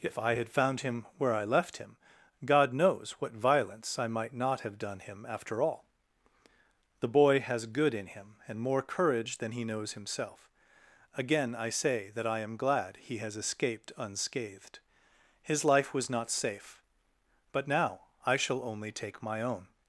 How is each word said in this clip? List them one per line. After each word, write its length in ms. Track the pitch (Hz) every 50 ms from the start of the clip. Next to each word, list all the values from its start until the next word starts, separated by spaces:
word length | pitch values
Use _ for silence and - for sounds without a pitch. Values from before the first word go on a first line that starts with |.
If 160 | - 123 -
I 180 | - 110 117 117
had 140 | 120 117
found 320 | 113 - 143 131 135 131 123
him 260 | - 131 120 117 107 - _
where 160 | - 139 127 113
I 100 | 107 104
left 340 | 104 127 160 175 - -
him, 200 | - 107 101 - _ _ - - - _ _ _ _ 135
God 260 | 127 143 143 139 127
knows 440 | 123 135 170 190 135 - - - - -
what 160 | 143 123 113
violence 640 | 110 110 127 147 143 113 92 98 113 113 - -
I 100 | - 123
might 260 | 113 113 113 113 117 139
not 280 | 120 127 131 127 -
have 160 | - 110 101
done 220 | 104 110 101 101 92
him 260 | - - 101 101 113
after 340 | 117 113 104 - - 110 110
all. 220 | 143 160 - - _ _ _ _ _ _ _ _ _ _ _ _ _ - _ _ _ _ _ _ _ _ _ _
The 60 | -
boy 320 | 120 113 147 147 139 139 135
has 260 | 123 - 123 117 113
good 280 | 113 110 139 156 147 117
in 120 | 104 98
him, 280 | 90 - 107 101 104 104 _ -
and 120 | - 110 110
more 220 | 117 131 135 135
courage 560 | 135 - - - 185 160 127 113 113 123 -
than 140 | - 120 110
he 120 | 117 123 117
knows 300 | 113 110 110 107 107 -
himself; 560 | 110 101 - - - 120 101 - - - _ _ _ _ _ _ - - - - _ - _ -
again 360 | - 127 127 156 156 139 117 120
I 160 | 117 113 113
say 420 | - - - 147 127 113 98 98 104
that 120 | 117 113
I 140 | 113 110 110
am 160 | 107 107 113
glad 400 | 110 131 135 143 127 92 92 95
he 220 | - - - 120
has 180 | 107 113 107 104
escaped 560 | 110 104 - - - 143 123 113 107 _ - -
unscathed. 840 | - 123 104 101 - - - - 139 117 104 95 - - - - - _ _ _ _ _ _ _ _ _ _ _ _
His 240 | _ - 156 147 160
life 280 | 151 139 139 135 - -
was 140 | 139 120
not 220 | - 127 117 117 -
safe, 520 | - - - 120 101 101 - - - - _ _ _ _ _ _ _ _ _ _ _ _ _ _
but 160 | - 135 139
now 320 | 143 143 160 170 117 95 - - _ _ _ -
I 120 | - 127
shall 260 | 135 - - 131 135 127
only 280 | 120 110 104 107 107
take 300 | 107 - - 104 - -
my 200 | - 107 110 110
own. 260 | 113 127 117 92 92 - _ _ _